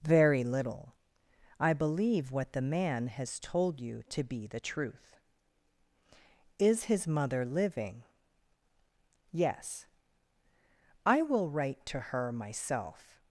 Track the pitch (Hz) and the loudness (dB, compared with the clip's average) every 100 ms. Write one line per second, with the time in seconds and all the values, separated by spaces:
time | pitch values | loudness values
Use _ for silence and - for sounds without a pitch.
0 | 156 160 151 139 120 131 123 123 - _ | 6 8 8 6 2 0 -2 -6 -14 _
1 | _ _ _ _ - - 160 151 156 160 | _ _ _ _ -20 0 0 2 0 2
2 | 226 214 131 135 127 135 131 165 185 120 | 2 2 0 -4 -2 -2 0 0 0 -2
3 | 123 110 127 - - 175 180 143 120 113 | -4 -4 -8 -8 -4 0 0 -2 -8 -10
4 | - - 127 123 107 117 - - 143 - | -8 -6 -4 -6 -6 -8 -6 -4 -6 -6
5 | - - _ _ _ _ _ _ _ _ | -20 -20 _ _ _ _ _ _ _ _
6 | _ - - _ _ - 202 226 - 202 | _ -20 -20 _ _ 2 4 4 2 0
7 | 165 151 139 127 123 151 202 131 101 113 | 2 0 0 0 0 0 0 -2 -8 -10
8 | - _ _ _ _ _ _ _ _ _ | -20 _ _ _ _ _ _ _ _ _
9 | _ _ _ 165 165 - - - - _ | _ _ _ 0 0 0 -10 -12 -16 _
10 | _ _ _ _ _ _ _ _ _ _ | _ _ _ _ _ _ _ _ _ _
11 | 196 277 311 247 170 147 139 - - 139 | 4 4 4 0 0 0 -2 -4 -8 -8
12 | - 127 123 117 104 110 - 127 85 - | -4 -2 -2 -4 -6 -8 -4 -4 -4 -12
13 | - - _ | -20 -20 _